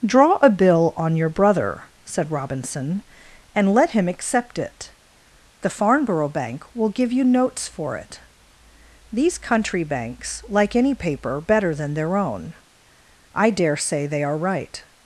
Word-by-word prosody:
"Draw 275 - +6
a 280 - +10
bill 180 -5 +4
on 165 0 0
your 160 0 +1
brother," 200 +6 +2 0.2
said 165 -4 -4
Robinson, 140 +5 -5 0.5
"and 200 -1 +3
let 280 +9 +5
him 200 -5 +1
accept 245 +7 -2
it. - - -8 0.7
The - - -1
Farnborough 210 - +2
Bank 130 +1 -6
will 220 -2 0
give 245 +4 -1
you 260 +2 +1
notes 255 0 +2
for - - -7
it. - - -13 0.9
These 320 +10 +1
country 220 -6 -1
banks 125 -6 -7
like 205 +2 +2
any 260 +3 +3
paper 145 - -5
better 180 0 +2
than 145 -1 -5
their 155 +4 -2
own. 200 0 -4 0.8
I 220 - +4
dare 170 -8 +1
say 145 -2 -1
they 145 0 -3
are 145 +1 -2
right." 185 +4 -4
190 Hz, 150 wpm, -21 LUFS, 155-230 Hz, 0.9 s, a